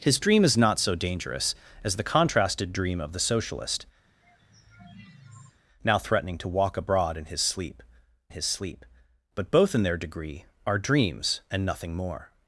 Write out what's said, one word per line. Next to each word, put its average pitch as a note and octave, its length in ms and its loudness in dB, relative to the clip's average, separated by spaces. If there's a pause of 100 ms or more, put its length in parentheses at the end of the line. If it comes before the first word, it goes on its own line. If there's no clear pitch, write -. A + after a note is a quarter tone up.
His C#3 180 4
dream G#3+ 240 6
is A#2 140 4
not A2 220 4
so F#2+ 160 0
dangerous E2 580 -4 (300)
as G2 120 -2
the G#2+ 80 -4
contrasted G#2 720 2
dream F#2 260 -2
of D#2 140 -8
the F#2 60 -8
socialist, - 680 -4 (2000)
now G#2+ 160 4
threatening F2+ 400 -2
to - 80 -8
walk F#2 280 0
abroad F2 400 0
in D#2+ 100 -10
his D#2 160 -6
sleep - 420 -6 (460)
his D#2+ 160 -8
sleep, - 400 -8 (480)
but G2 160 -6
both G3 240 6
in A#2+ 80 4
their F2 160 2
degree D#2+ 480 -10 (220)
are G#2 100 0
dreams G2+ 720 0
and G2 160 -2
nothing E2+ 300 -4
more. F2+ 360 -6 (160)